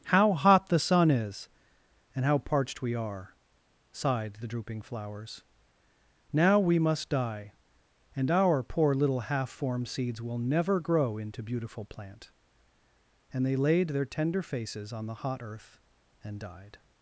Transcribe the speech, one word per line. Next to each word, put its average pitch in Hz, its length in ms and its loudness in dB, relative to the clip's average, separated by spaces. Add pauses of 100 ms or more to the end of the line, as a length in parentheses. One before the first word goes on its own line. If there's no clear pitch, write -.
"How 202 280 4
hot 185 360 6
the 170 100 4
sun 175 300 6
is! 110 400 -2 (640)
And 131 100 -2
how 147 120 4
parched 139 440 -2
we 120 140 -2
are!" 101 400 -8 (560)
sighed 110 440 -2
the 113 120 -10
drooping 110 340 -6
flowers. 104 640 -10 (920)
"Now 180 260 6
we 175 200 4
must 156 300 0
die, 110 440 -4 (640)
and 135 140 0
our 170 340 4
poor 151 300 2
little 135 280 2
half 131 280 -2
formed 123 380 -4
seeds 120 340 -4
will 117 160 -6
never 160 420 0
grow 151 400 0
into 107 240 -8
beautiful 113 420 -6
plant." 101 480 -16 (1000)
And 131 140 0
they 135 100 0
laid 160 320 2
their 139 180 -2
tender 160 360 -2
faces 107 500 -8
on 110 140 -8
the 110 100 -8
hot 131 260 -6
earth 110 380 -16 (440)
and 104 160 -10
died. 98 380 -16 (240)